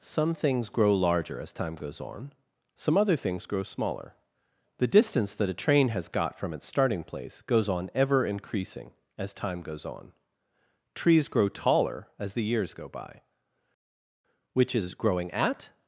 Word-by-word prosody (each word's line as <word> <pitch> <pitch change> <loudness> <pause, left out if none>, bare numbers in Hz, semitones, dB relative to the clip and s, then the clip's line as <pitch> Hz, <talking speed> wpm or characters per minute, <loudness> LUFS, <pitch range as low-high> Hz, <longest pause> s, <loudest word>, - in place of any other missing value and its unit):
Some 155 +1 0
things 130 -8 0
grow 105 -3 +4
larger 85 -3 +1
as - - -10
time 80 0 -5
goes 75 -2 -9
on; 140 +3 -10 0.4
some 155 +4 +1
other 200 -3 +5
things 90 - -4
grow 100 -2 -2
smaller. 95 - -5 0.6
The 125 - +3
distance 130 - +4
that 105 -2 0
a 95 0 -5
train 145 -3 +5
has 95 -7 -4
got - - -2
from - - -5
its - - -11
starting 120 -11 +1
place - - -11
goes 110 -3 +2
on 90 0 -2
ever 135 0 +3
increasing 100 -1 -5 0.2
as 95 +1 -6
time 90 -3 -5
goes 75 -2 -9
on. - - -11 0.8
Trees 160 -4 +5
grow 100 - +3
taller - - +1
as 100 -1 -6
the 115 - -1
years 110 -4 -1
go - - -12
by. - - -12 1.3
Which 125 -1 +3
is 95 -7 -1
growing 90 -5 0
at - - -1
105 Hz, 165 wpm, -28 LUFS, 90-135 Hz, 1.3 s, other